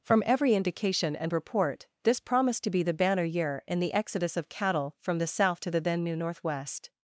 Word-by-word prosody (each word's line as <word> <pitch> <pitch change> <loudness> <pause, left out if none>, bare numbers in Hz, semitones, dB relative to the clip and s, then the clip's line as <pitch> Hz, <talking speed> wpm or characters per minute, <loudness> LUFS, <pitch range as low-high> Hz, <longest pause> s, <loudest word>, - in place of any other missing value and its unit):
From 220 -1 +4
every 255 0 +4
indication 185 -4 0
and 160 +2 -4
report, 180 +5 -1 0.2
this 235 +2 +4
promised 250 -1 +1
to 215 - -1
be 185 - +2
the 170 0 0
banner 185 +2 +2
year 165 -4 -2
in 175 - -1
the 180 - -1
exodus 195 -5 -1
of 165 -3 -4
cattle 155 -8 -1
from 175 -2 -2
the 165 - 0
South 180 0 +2
to 175 - -4
the 165 -1 +1
then 170 0 0
new 165 -1 -2
Northwest. 160 -4 -5
175 Hz, 210 wpm, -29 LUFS, 165-200 Hz, 0.2 s, From